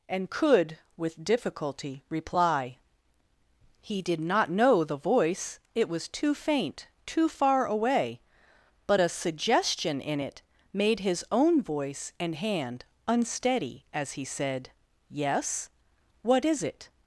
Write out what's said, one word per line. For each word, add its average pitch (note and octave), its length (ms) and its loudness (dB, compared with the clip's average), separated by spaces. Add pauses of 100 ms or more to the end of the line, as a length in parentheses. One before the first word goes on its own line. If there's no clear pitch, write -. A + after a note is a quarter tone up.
And F#3+ 200 -4
could F3 500 4 (180)
with E3 260 -6
difficulty D#3 840 -4
reply. D#3+ 680 0 (1040)
He G3 200 -4
did E3+ 180 0
not F3+ 300 0
know G3+ 340 4
the D3 140 -4
voice, F#3 640 0 (140)
it A3 160 0
was E3 180 -6
too - 260 -2
faint, C#4 540 -4 (180)
too D#4+ 220 0
far C4+ 380 2
away, G#3 560 -2 (640)
but G3+ 140 4
a E3+ 100 4
suggestion E3+ 920 0
in D3 180 -4
it C#3 240 -6 (320)
made G#3 260 2
his F#3+ 320 -2
own D4 300 4
voice C#3+ 580 -6
and E3+ 160 -4
hand D3 500 -4 (220)
unsteady A#3 840 0
as D3 200 -4
he C#3 100 -8
said: C3 460 -4 (400)
"Yes? D3 600 -2 (520)
What B3+ 220 4
is D4+ 200 0
it?" - 260 -8 (160)